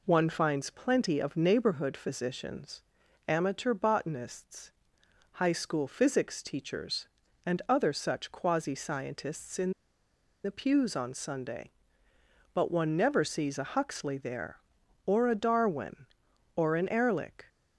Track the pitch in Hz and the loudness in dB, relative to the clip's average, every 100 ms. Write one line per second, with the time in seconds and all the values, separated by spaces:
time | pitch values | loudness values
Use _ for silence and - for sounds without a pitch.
0 | - 165 160 - 156 143 - - - 254 | 6 4 4 2 2 2 -4 -8 0 2
1 | 214 143 147 - 170 233 220 143 139 - | 2 0 0 2 4 4 4 0 -4 -4
2 | 139 131 123 - - - 139 - _ _ | -8 -4 -6 -6 -10 -10 -14 -18 _ _
3 | _ _ - 156 185 196 254 214 220 220 | _ _ -2 0 0 0 -2 0 2 2
4 | 170 135 120 - _ - - _ _ _ | 0 -6 -8 -14 _ -20 -20 _ _ _
5 | _ _ _ - 180 170 - 156 139 - | _ _ _ 0 0 0 -2 -2 -2 2
6 | 277 - - - - 143 - 78 78 - | 4 4 0 -8 -8 -8 -6 -8 -6 -8
7 | - _ _ _ - 175 - 262 165 143 | -8 _ _ _ -4 -2 2 4 4 0
8 | - 123 - - 180 165 156 135 - 139 | -4 -4 -6 -2 0 0 0 -6 -6 -6
9 | 139 147 147 160 - - 185 - _ _ | -6 -8 -8 -10 -10 -2 -2 -2 _ _
10 | _ _ _ _ 202 - 269 285 233 139 | _ _ _ _ -10 -4 2 2 2 -2
11 | 123 131 - 135 120 120 - _ _ _ | -6 -6 -6 -6 -6 -8 -10 _ _ _
12 | _ _ _ _ _ 180 156 170 160 156 | _ _ _ _ _ 0 2 2 2 4
13 | 240 285 151 - 143 139 135 269 277 - | 4 4 0 0 -2 -4 -2 -2 -2 -6
14 | 147 139 131 120 80 - _ _ _ _ | -6 -4 -6 -6 -8 -10 _ _ _ _
15 | - 208 240 214 233 233 226 143 95 - | 0 2 4 2 2 4 2 0 -6 -10
16 | - _ _ _ _ - 156 160 185 226 | -20 _ _ _ _ 0 2 2 2 2
17 | 247 170 - - - _ _ | 2 0 -4 -12 -20 _ _